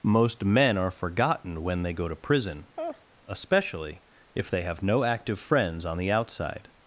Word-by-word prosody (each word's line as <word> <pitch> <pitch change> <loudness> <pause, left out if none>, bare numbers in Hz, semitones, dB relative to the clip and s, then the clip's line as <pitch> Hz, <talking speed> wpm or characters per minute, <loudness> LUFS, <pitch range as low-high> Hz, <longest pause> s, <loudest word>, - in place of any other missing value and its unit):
Most 115 +1 +4
men 110 +3 +6
are 95 0 0
forgotten 90 -2 -1
when 90 +1 -2
they 85 0 -2
go 85 0 -3
to 80 - -6
prison, 100 - 0 0.6
especially 80 - -1 0.3
if - - -4
they - - 0
have 85 0 -6
no 110 +8 +3
active 115 -3 -1
friends 85 -4 +1
on 80 0 -4
the 95 +2 -1
outside. 110 +2 -2
95 Hz, 165 wpm, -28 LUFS, 85-115 Hz, 0.6 s, men